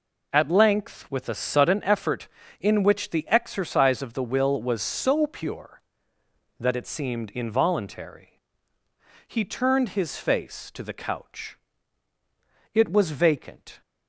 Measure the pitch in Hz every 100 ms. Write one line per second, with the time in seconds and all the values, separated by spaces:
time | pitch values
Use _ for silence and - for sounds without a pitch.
0 | _ _ _ 147 143 185 220 208 202 -
1 | - 135 - 110 - 147 143 196 - 202
2 | - 120 - _ - - 202 214 196 202
3 | - 165 - 226 - - 180 160 135 131
4 | 127 123 120 131 139 139 120 113 - -
5 | 254 302 302 - 156 82 - - _ _
6 | _ _ _ _ _ _ 123 123 - -
7 | 135 120 110 123 117 113 165 156 98 -
8 | 85 85 - _ _ _ _ _ _ _
9 | _ - _ 233 214 - 254 262 233 202
10 | 170 - - 104 76 - - - 104 -
11 | - 90 - - - - _ _ _ _
12 | _ _ _ _ _ _ _ 220 220 196
13 | 170 139 170 151 - - - - _ _